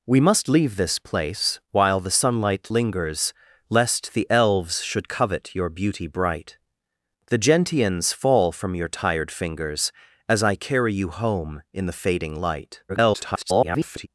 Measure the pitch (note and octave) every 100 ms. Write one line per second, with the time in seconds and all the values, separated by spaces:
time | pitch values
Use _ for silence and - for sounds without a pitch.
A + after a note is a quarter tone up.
0 | - C3 D#3 G#3+ - D3 C#3+ G2 F2 -
1 | - G2 D2+ G2+ - - _ G#2 G2 F#2+
2 | F#2 - C3 A#2+ G#2 F#2+ - A2+ A#2 F#2
3 | D#2+ D2+ - _ _ _ _ A2+ A#2+ -
4 | - A#2+ - A#2 A2 G2 E2+ - - A2
5 | - - A#2+ F2 - F#2 F2 E2 G2+ -
6 | E2 F2+ F2+ D#2+ - - _ _ _ _
7 | _ _ _ A#2+ A2 E3 F3 D#3 G#2 F2+
8 | E2+ - C3+ B2+ F2 - G2 F2+ E2 -
9 | F#2+ E2 D#2 - F2 D#2 D#2 D2+ - _
10 | - _ - A2 G#2+ G2 - C3+ A#2 G2
11 | F#2 E2 A2+ G2 D2+ D2 _ F#2 F#2 -
12 | G2 F2 D#2+ D2+ F2 D2+ - - - G2
13 | A2+ G2+ - G2 - F#2+ B2+ F2+ - -
14 | -